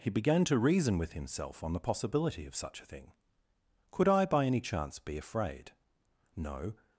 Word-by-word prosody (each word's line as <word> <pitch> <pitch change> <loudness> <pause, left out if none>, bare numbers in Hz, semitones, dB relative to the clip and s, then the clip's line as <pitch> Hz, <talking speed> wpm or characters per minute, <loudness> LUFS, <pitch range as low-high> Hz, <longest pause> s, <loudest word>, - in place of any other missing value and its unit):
He - - -2
began 150 - +3
to 150 -5 +3
reason 130 - +4
with 85 -1 -4
himself 70 0 -8
on 80 0 -4
the 90 - -6
possibility 135 - -1
of 70 - -16
such - - -6
a - - -22
thing: 65 -2 -17 0.8
"Could 185 - +3
I 195 0 +7
by 145 -6 +3
any 125 -3 +2
chance 75 -3 -5
be 75 0 -9
afraid?" - - -6 0.6
No 80 +9 -8
110 Hz, 180 wpm, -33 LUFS, -, 0.8 s, I